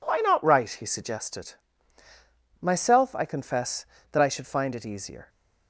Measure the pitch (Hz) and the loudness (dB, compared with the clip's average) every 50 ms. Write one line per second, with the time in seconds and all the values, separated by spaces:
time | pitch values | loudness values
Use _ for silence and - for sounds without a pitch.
0 | - - - 440 440 403 370 - - 160 147 135 117 98 - - 120 - - 110 | -2 -2 0 0 4 2 2 4 6 6 6 6 4 -2 -10 -12 -8 -8 -8 -8
1 | - - 113 107 - - - 98 87 - - _ _ _ _ _ _ _ _ - | -6 -8 -8 -8 -8 -10 -12 -12 -14 -14 -20 _ _ _ _ _ _ _ _ -20
2 | _ - - - _ _ _ _ _ _ _ _ - 180 180 170 - - 240 262 | _ -20 -20 -20 _ _ _ _ _ _ _ _ -2 0 0 0 4 6 6 6
3 | 269 254 - - 160 - - 143 131 - 139 123 120 - - - - _ _ - | 6 2 -2 -6 -4 -4 -4 -8 -6 -4 -4 -4 -4 -4 -8 -10 -12 _ _ -20
4 | _ _ - 151 147 139 - - 127 - - 143 135 135 123 117 117 110 104 98 | _ _ 2 2 2 2 0 -6 -10 -6 -4 -4 -4 -4 -6 -8 -8 -10 -10 -10
5 | - - 67 - - _ _ _ _ _ _ _ _ | -10 -14 -16 -16 -18 _ _ _ _ _ _ _ _